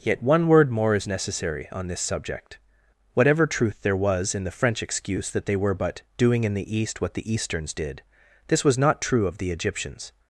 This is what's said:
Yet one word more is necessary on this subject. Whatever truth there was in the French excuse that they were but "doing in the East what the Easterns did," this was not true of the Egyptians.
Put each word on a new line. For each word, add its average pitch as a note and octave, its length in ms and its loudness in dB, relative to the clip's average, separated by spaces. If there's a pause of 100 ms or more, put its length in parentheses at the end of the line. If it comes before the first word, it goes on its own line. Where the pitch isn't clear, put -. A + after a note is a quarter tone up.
Yet A2 200 0
one E3 240 4
word D#3 240 8
more A2 240 2
is G2+ 120 -2
necessary F#2+ 640 -4
on F#2 140 -8
this F2+ 160 -6
subject. - 560 -6 (560)
Whatever D3 320 4
truth A#2 380 0
there G2+ 120 2
was F#2+ 380 0
in G2 120 -4
the F#2 60 -4
French A#2 300 0
excuse - 480 -4
that - 160 -4
they G2+ 100 0
were G2 200 0
but F#2 260 -4 (160)
"doing A#2+ 260 2
in G#2 120 0
the G2+ 200 -4
East A2 260 -2
what F2+ 120 -2
the G#2 180 -6
Easterns E2 400 -4
did," C#2+ 300 -8 (460)
this - 180 0
was C3 120 6
not C#3 220 2
true A2 280 0
of F2 100 -6
the F2+ 140 -4
Egyptians. - 600 -6 (200)